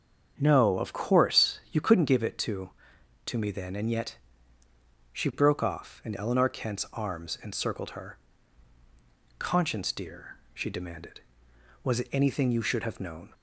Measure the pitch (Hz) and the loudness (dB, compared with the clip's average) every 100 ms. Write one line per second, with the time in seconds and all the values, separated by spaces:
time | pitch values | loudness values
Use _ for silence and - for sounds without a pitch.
0 | _ _ _ - 147 143 110 95 104 - | _ _ _ 0 4 6 6 2 -2 -6
1 | - 185 - - - - - 151 - 196 | 4 6 6 4 0 -4 -4 -2 4 6
2 | 143 127 110 - - 95 92 _ - - | 6 2 2 -4 -4 -4 -6 _ -20 -20
3 | _ _ - 117 104 92 92 98 110 113 | _ _ -6 -4 -2 -4 -6 -4 -2 -2
4 | - - _ _ _ - _ _ _ _ | -4 -12 _ _ _ -20 _ _ _ _
5 | _ - 135 - 147 147 110 80 - - | _ -4 -4 4 4 4 -2 -2 -12 -12
6 | - 95 107 123 127 - 110 104 - - | -8 -4 0 2 2 0 -6 -6 -6 -6
7 | 107 85 85 - 107 - 117 - 104 - | -6 -6 -8 -10 -8 -4 -4 -4 -8 -10
8 | 95 - _ _ _ _ - - - - | -12 -18 _ _ _ _ -20 -20 -20 -20
9 | _ _ _ _ - 180 165 104 90 - | _ _ _ _ 0 0 2 -4 -6 -6
10 | 85 - - - - - - 95 87 82 | -10 -12 -16 -20 -20 -8 -6 -6 -8 -10
11 | - - _ _ _ - - - 135 117 | -14 -18 _ _ _ -20 -20 -8 -2 -2
12 | 120 139 139 131 131 117 107 117 113 - | 0 2 2 2 0 0 0 -2 -4 -6
13 | 90 80 90 - | -10 -10 -16 -20